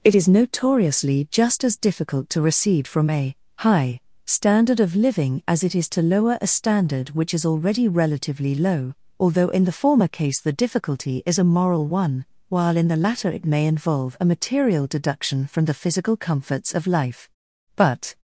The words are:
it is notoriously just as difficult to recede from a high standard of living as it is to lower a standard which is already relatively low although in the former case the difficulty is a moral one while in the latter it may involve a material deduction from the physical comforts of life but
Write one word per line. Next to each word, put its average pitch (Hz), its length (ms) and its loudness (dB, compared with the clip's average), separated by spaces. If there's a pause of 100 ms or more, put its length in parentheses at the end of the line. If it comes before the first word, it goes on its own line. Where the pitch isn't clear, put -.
it 208 140 6
is 185 140 4
notoriously 185 1040 2
just 233 320 0
as 233 120 0
difficult 151 540 -4
to 160 120 -2
recede 156 440 0
from 156 240 0
a 139 260 -4 (200)
high 139 440 0 (260)
standard 220 520 2
of 185 160 0
living 175 540 0
as 170 160 0
it 180 100 -2
is 175 140 -2
to - 140 -2
lower 208 380 2
a - 60 -4
standard 147 720 -2
which 160 180 -2
is 160 100 -2
already 180 440 0
relatively 147 680 -2
low 147 400 -2 (240)
although 180 300 2
in 190 160 2
the 175 100 0
former 269 340 2
case 147 320 -4
the 151 140 -2
difficulty 143 720 -4
is 175 140 0
a 180 120 4
moral 175 360 2
one 151 400 -2 (220)
while 170 280 0
in 170 120 2
the 160 140 0
latter 208 300 -2
it 170 140 -8
may 151 220 2
involve 147 520 -2
a 180 60 -2
material 175 640 0
deduction 139 580 -4
from 160 180 0
the 151 100 0
physical 185 420 -2
comforts 139 580 -4
of 170 140 -2
life 143 400 -2 (480)
but - 400 0 (220)